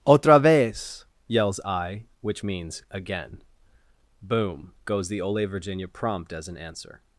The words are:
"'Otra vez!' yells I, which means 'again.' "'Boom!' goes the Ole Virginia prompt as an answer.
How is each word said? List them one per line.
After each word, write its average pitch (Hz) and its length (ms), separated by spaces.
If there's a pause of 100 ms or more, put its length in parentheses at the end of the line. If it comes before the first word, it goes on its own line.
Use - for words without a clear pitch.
"'Otra 147 320
vez!' 143 640 (220)
yells 107 360
I, 95 420 (160)
which 104 220
means 90 480
'again.' 90 500 (800)
"'Boom!' 95 500 (140)
goes 98 240
the 104 100
Ole 101 260
Virginia 95 440
prompt 95 420
as 82 160
an 87 80
answer. - 460 (180)